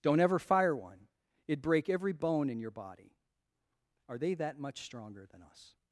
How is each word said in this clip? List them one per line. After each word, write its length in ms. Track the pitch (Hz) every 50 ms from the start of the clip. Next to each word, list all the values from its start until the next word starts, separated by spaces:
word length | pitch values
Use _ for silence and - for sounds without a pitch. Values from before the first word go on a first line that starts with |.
Don't 180 | - 147 147 160
ever 200 | 175 180 185 170
fire 360 | - - 190 190 190 175 151
one; 340 | 123 92 90 95 92 98 _ _ _ _ _ _ _ _
it'd 140 | - 151 143
break 280 | 127 160 165 160 147 -
every 240 | 185 180 190 196
bone 360 | 180 147 170 165 165 151 147 135
in 120 | 117 113
your 100 | 113 110
body." 460 | 104 110 98 95 90 87 95 - _ _ _ _ _ _ _ _ _ _ _ _ _ _ _ _ _ _ _ -
"Are 100 | 123 120
they 160 | 147 180 190
that 220 | 151 - 151 135 147
much 240 | 139 139 - -
stronger 440 | - - - 120 107 107 101 101 98
than 160 | - - 90
us?" 380 | 87 82 _ - - - _ _ _ _